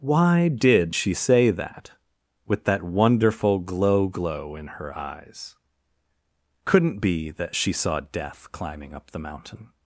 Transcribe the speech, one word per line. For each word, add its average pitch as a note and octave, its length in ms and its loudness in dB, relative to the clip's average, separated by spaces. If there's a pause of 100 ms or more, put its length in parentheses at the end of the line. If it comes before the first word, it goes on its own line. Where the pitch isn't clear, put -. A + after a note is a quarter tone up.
Why E3+ 460 4
did A2+ 480 4
she - 200 -2
say B2 380 4
that, - 400 -8 (560)
with G#2 160 0
that G2+ 200 0
wonderful G#2+ 760 2
glow G2 480 0
glow D#2 480 -6
in D2+ 120 -12
her D2 300 -12
eyes? D2 600 -14 (1040)
Couldn't E3 380 2
be E2 300 -2
that - 260 -8
she - 180 -2
saw D#2 280 -2
death D2 520 -10
climbing D2 400 -12
up - 160 -16
the E2+ 100 -10
mountain? D#2 500 -12 (160)